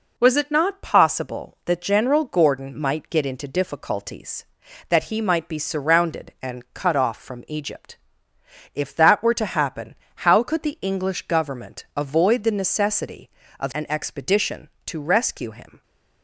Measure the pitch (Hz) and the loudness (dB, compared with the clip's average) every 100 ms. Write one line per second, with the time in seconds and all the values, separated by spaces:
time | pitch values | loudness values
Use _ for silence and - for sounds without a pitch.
0 | _ _ 247 254 285 302 359 - - 202 | _ _ 4 4 0 0 0 -4 2 6
1 | 160 - 143 110 67 _ - 175 - 202 | 6 2 -6 -6 -8 _ -4 -2 0 0
2 | 240 302 294 180 156 135 135 127 143 151 | 2 0 2 4 4 4 -4 -4 -2 -2
3 | - 160 139 131 135 175 185 139 - 101 | 0 -2 -2 -6 -4 -2 -2 -6 -4 -4
4 | - 95 - - - _ - - - 165 | -4 -14 -12 -14 -14 _ -20 -20 0 0
5 | - 220 214 170 160 151 - 151 139 165 | 0 -4 0 0 -2 -8 -4 -4 2 2
6 | 175 - - _ 131 123 - - 185 147 | 2 -4 -14 _ -10 -10 -14 -4 0 2
7 | 127 113 - 123 - 151 143 - - - | 0 -2 -12 -14 -8 -8 -8 -12 -16 -20
8 | _ _ _ _ _ - - - 139 - | _ _ _ _ _ -20 -10 -6 -6 6
9 | 160 202 233 233 208 165 139 - 110 - | 6 6 2 0 -2 0 -2 -4 -12 -16
10 | _ - 180 190 240 320 302 - 190 190 | _ -2 4 4 4 -4 -4 -6 -4 -2
11 | 185 185 - 165 151 127 104 - - - | -2 -4 -2 -2 -2 -8 -10 -16 -10 -6
12 | 139 156 185 240 214 208 190 - 208 - | -2 2 2 2 0 -2 -4 -2 -2 -2
13 | 127 - - _ _ - 135 151 156 151 | -8 -12 -18 _ _ -8 -6 -4 -4 -6
14 | - - 135 208 - 78 - _ - 156 | -6 -10 -2 0 0 -8 -14 _ -10 -8
15 | 147 202 - - 113 107 - - _ _ | 0 0 0 -6 -10 -10 -20 -20 _ _
16 | _ _ | _ _